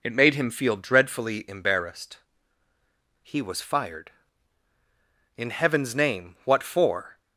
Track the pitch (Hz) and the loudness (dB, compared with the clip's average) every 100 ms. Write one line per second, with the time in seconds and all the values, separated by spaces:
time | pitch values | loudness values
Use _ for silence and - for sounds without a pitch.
0 | 123 117 147 143 123 - 127 104 - 131 | -4 4 4 4 -4 0 -2 -2 4 4
1 | 131 - 113 107 - 98 95 95 87 - | 4 -2 -4 -6 -8 -4 0 0 -2 -12
2 | - - _ _ _ _ _ _ _ _ | -18 -18 _ _ _ _ _ _ _ _
3 | _ _ - 147 101 87 - 143 101 80 | _ _ -6 -6 -4 -8 -2 -2 -2 -12
4 | - _ _ _ _ _ _ _ _ _ | -18 _ _ _ _ _ _ _ _ _
5 | _ _ _ - 120 - 160 151 131 127 | _ _ _ -10 -8 0 2 2 0 0
6 | 147 98 87 - - 135 - 180 151 87 | 0 -2 -10 -10 2 2 2 2 2 2
7 | - - _ | -8 -20 _